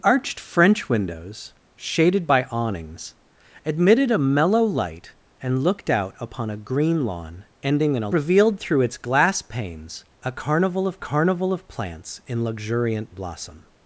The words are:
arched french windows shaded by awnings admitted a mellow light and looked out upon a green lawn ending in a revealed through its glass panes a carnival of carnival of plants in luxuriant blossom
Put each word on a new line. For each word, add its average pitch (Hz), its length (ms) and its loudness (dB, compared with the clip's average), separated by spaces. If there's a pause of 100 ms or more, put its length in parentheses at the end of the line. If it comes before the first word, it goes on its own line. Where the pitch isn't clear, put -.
arched 240 360 2
french 190 500 4
windows 92 640 -4 (220)
shaded 175 500 2
by 135 200 4
awnings 90 680 -6 (540)
admitted 190 420 4
a 226 80 2
mellow 151 460 4
light 101 500 -4 (260)
and 131 240 -2
looked 185 280 0
out 101 280 0
upon 113 300 -6
a 107 80 -6
green 143 480 0
lawn 87 380 -8 (180)
ending 147 320 0
in 123 80 0
a 107 80 -4
revealed 185 480 2
through 143 220 0
its 120 160 0
glass 147 460 0
panes 85 640 -10 (160)
a 127 100 -4
carnival 180 560 -2
of - 140 -8
carnival 180 580 0
of 170 140 -10
plants 85 580 -10
in 117 180 -4
luxuriant 113 680 -2
blossom 82 540 -12 (200)